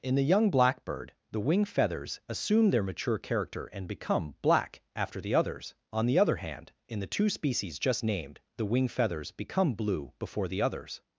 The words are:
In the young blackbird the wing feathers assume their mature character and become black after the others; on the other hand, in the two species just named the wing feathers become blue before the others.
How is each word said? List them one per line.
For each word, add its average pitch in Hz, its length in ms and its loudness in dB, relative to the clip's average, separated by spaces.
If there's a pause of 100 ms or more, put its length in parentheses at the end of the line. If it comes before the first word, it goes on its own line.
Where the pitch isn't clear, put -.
In 131 120 0
the 139 80 4
young 196 260 4
blackbird 123 640 0 (180)
the 110 80 -2
wing 160 240 2
feathers 85 640 0
assume 214 440 2
their 120 100 4
mature 98 380 -2
character 90 480 -4
and 95 200 -8
become 90 540 -4
black - 400 0 (140)
after 101 260 -4
the 101 140 -2
others; - 400 -2 (180)
on 113 140 2
the 127 100 4
other 180 200 4
hand, 80 340 -8 (180)
in 104 120 -4
the 98 120 -6
two 214 160 2
species 117 480 -4
just - 260 -2
named 85 380 -4 (160)
the 113 100 -2
wing 123 220 2
feathers 92 440 -2
become 143 420 0
blue 92 440 -2
before 95 300 -4
the 95 140 -2
others. 95 400 -4 (160)